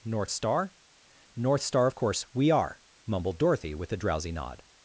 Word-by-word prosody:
"North 110 -4 -3
Star? - - 0 0.6
North 135 +4 +2
Star, 130 -3 +4
of 130 - +1
course - - 0
we 140 +5 +4
are!" 155 - +1 0.2
mumbled 95 -1 -2
Dorothy 75 - +2
with 75 - -6
a - - -1
drowsy 80 +2 -2
nod. 80 -6 -9
110 Hz, 175 wpm, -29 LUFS, 85-130 Hz, 0.6 s, Star